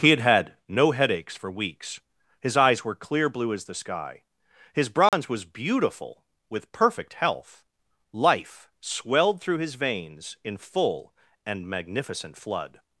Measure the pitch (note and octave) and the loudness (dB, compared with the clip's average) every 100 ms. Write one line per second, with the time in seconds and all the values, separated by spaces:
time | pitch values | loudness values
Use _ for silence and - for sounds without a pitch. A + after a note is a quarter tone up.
0 | D3+ D3 A#2+ G#2+ E2+ _ - A#2 D#3 B2+ | 6 6 6 4 2 _ -4 2 2 4
1 | C3+ F2+ - - G2 F#2 G2+ C#2+ - - | 0 0 -6 -12 -10 -6 -8 -8 -14 -16
2 | _ _ _ _ C3 C3+ C3 A2+ A2+ G2+ | _ _ _ _ 0 4 6 4 -2 -8
3 | - D3+ D3+ B2 A#2 G#2 - F2+ - F2 | -4 -2 0 -2 -4 -4 -8 -12 -8 -8
4 | C#2+ C2 _ _ _ _ - - B2+ B2+ | -8 -14 _ _ _ _ -6 -2 0 4
5 | G3+ F#3+ - A2+ F2 - C#3+ C4 D3 - | 4 4 -2 -6 -8 -8 -2 0 0 -2
6 | B1+ - _ _ _ G#2+ - - A#3 - | -16 -16 _ _ _ -8 -8 2 2 2
7 | - - E3 C#2+ - - _ _ _ _ | -12 -2 -2 -2 -10 -20 _ _ _ _
8 | _ G#2+ D#3 G#2 - - _ _ - - | _ 2 2 2 -2 -20 _ _ -10 -10
9 | A2+ C#3 F#3+ F#3+ - E3 D#3+ B2+ C3+ G#2 | 0 4 4 0 -4 -4 -4 -4 -4 -2
10 | D#2+ D2+ - - G#2+ G2+ - F#3 C#3+ D2+ | -8 -16 -18 -12 -10 -10 -6 0 0 -2
11 | - _ _ _ - G2 F2 F#2 E2+ A2 | -10 _ _ _ -8 -8 -6 -6 -4 -6
12 | C#3 - E2 - G#2+ F#2 C#2+ _ _ _ | -6 -10 -12 -14 -6 -6 -6 _ _ _